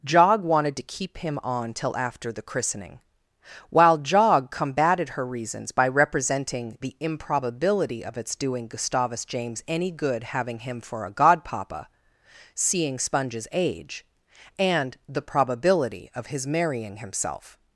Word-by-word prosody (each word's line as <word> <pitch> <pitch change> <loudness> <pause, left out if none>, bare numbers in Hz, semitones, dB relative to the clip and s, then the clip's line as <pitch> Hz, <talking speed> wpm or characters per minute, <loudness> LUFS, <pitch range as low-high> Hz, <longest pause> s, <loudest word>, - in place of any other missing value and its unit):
Jog 175 +8 +7
wanted 155 -4 +2
to 125 - -6
keep 190 -2 -9
him 155 -5 -4
on 120 -2 -4
till - - -3
after 120 -1 -4
the - - -10
christening; - - -4 0.7
while 165 -1 +8
Jog 150 - +5
combated 155 +3 +1
her 130 - -5
reasons 120 -4 -7
by 130 - +4
representing 135 -4 +1
the 130 -1 -8
improbability 145 - -1
of 115 - -11
its 115 -1 -4
doing 125 -4 -4
Gustavus 125 0 -2
James 120 -3 -6
any 170 +3 -2
good 145 -8 -3
having 125 0 -4
him 120 0 -9
for 110 -1 -8
a 90 - -10
godpapa, 120 - +3 0.7
seeing 155 -8 +2
Sponge's 125 -4 -2
age, 180 0 -3 0.5
and 165 -10 +1
the 145 +1 -4
probability 130 - +1
of 125 +3 -9
his 140 -2 -4
marrying 140 -10 -2
himself. 100 -3 -6
135 Hz, 140 wpm, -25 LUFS, 120-160 Hz, 0.7 s, while